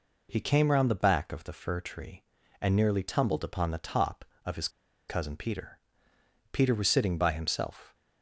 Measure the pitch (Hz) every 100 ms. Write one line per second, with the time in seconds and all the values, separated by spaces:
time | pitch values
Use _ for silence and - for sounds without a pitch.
0 | _ _ - 113 - 147 151 139 131 101
1 | 98 80 - 76 - - - 87 - -
2 | 80 90 _ _ _ _ 101 98 107 101
3 | 92 - 120 76 80 - 85 82 - 127
4 | 85 - - _ - 82 - _ _ _
5 | - 90 78 73 117 107 - - _ _
6 | _ _ _ _ _ - 131 110 101 135
7 | 104 85 85 78 80 - 50 - - _
8 | _ _